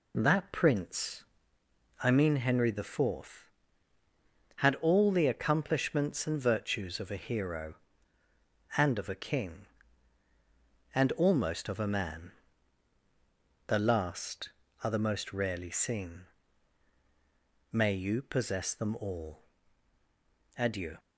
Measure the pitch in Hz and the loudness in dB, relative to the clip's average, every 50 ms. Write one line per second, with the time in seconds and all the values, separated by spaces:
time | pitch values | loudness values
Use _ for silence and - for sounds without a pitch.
0 | _ _ - 120 110 135 175 196 - - - - - 156 123 98 87 - - - | _ _ -2 2 4 4 4 2 0 -6 -2 4 4 4 4 4 -2 -6 -8 -8
1 | - - - - - _ _ _ _ _ _ _ _ _ _ _ _ _ _ - | -8 -8 -10 -14 -18 _ _ _ _ _ _ _ _ _ _ _ _ _ _ 0
2 | - 127 127 135 151 156 151 135 117 127 123 123 120 117 104 104 98 - - - | 2 4 6 6 6 6 4 2 2 2 2 4 2 2 0 -2 -8 -6 -2 0
3 | 139 113 87 67 - - - - - _ _ _ _ _ _ _ _ _ _ _ | 0 0 0 -4 -10 -16 -20 -20 -20 _ _ _ _ _ _ _ _ _ _ _
4 | _ _ _ _ _ _ _ _ _ _ - - - 139 135 - - 160 175 202 | _ _ _ _ _ _ _ _ _ _ -4 2 2 2 2 4 2 4 4 6
5 | 208 208 190 180 160 131 113 - - - 151 156 147 - 165 139 - - - 147 | 4 4 4 4 2 2 0 0 0 0 0 0 2 0 -2 -2 -2 -2 0 0
6 | 143 147 - - - 151 156 147 123 123 113 104 - - - - 98 90 87 - | 0 0 -4 -6 -4 -4 -4 0 2 2 2 2 -2 -6 -6 -6 -6 -8 -6 -8
7 | 101 - 104 92 - - 120 110 98 90 85 80 78 78 78 _ _ _ _ _ | -6 -6 -8 -8 -6 -4 -4 -4 -2 -4 -4 -6 -8 -10 -12 _ _ _ _ _
8 | _ _ _ _ _ _ _ _ _ _ _ _ _ _ - - 147 147 120 104 | _ _ _ _ _ _ _ _ _ _ _ _ _ _ 0 2 2 2 2 0
9 | 92 - 92 - - - - 135 104 87 80 92 95 _ _ _ _ _ _ _ | -2 -6 -8 -8 -4 -4 -4 -4 -4 -6 -10 -16 -20 _ _ _ _ _ _ _
10 | _ _ _ _ _ _ _ _ _ _ _ _ _ _ _ _ _ _ - 131 | _ _ _ _ _ _ _ _ _ _ _ _ _ _ _ _ _ _ 0 2
11 | 135 127 - - 165 190 190 139 95 80 85 - - - 95 98 107 101 101 101 | 2 2 2 2 4 4 4 4 2 0 -2 -4 -6 -8 -4 -2 -2 0 0 -2
12 | 92 82 82 82 82 90 - - _ _ _ _ _ _ _ _ _ _ _ _ | -2 -4 -6 -10 -14 -18 -20 -20 _ _ _ _ _ _ _ _ _ _ _ _
13 | _ _ _ _ _ _ _ _ _ _ _ _ _ - 110 104 104 113 117 107 | _ _ _ _ _ _ _ _ _ _ _ _ _ 0 0 2 4 4 4 2
14 | 92 87 85 - - - - _ - - _ _ _ _ _ _ - 113 104 107 | 2 -2 -6 -8 -10 -12 -12 _ -14 -16 _ _ _ _ _ _ -4 -2 0 0
15 | 107 107 104 - - - - 98 98 95 90 87 90 87 - - - - 120 104 | 0 0 0 -2 -6 -8 -2 -2 -2 -2 -2 -6 -8 -6 -4 -4 -2 -2 -4 -6
16 | 95 85 85 90 92 _ _ _ _ _ _ _ _ _ _ _ _ _ _ _ | -6 -10 -12 -16 -20 _ _ _ _ _ _ _ _ _ _ _ _ _ _ _
17 | _ _ _ _ _ _ _ _ _ _ _ _ _ _ - 113 110 104 98 95 | _ _ _ _ _ _ _ _ _ _ _ _ _ _ 0 2 2 2 2 0
18 | 92 98 107 123 139 _ - 135 113 - 98 92 90 - - _ 113 104 107 - | 0 0 -2 -2 -4 _ -2 -2 -2 0 -4 -4 -4 -6 -6 _ -4 -4 -4 -4
19 | 107 98 92 85 80 78 78 - _ _ _ _ _ _ _ _ _ _ _ _ | -6 -6 -6 -6 -8 -10 -14 -16 _ _ _ _ _ _ _ _ _ _ _ _
20 | _ _ _ _ _ _ _ _ _ _ _ - 120 117 104 104 87 78 80 - | _ _ _ _ _ _ _ _ _ _ _ -2 -2 -2 -2 -4 -8 -8 -10 -14
21 | _ _ _ | _ _ _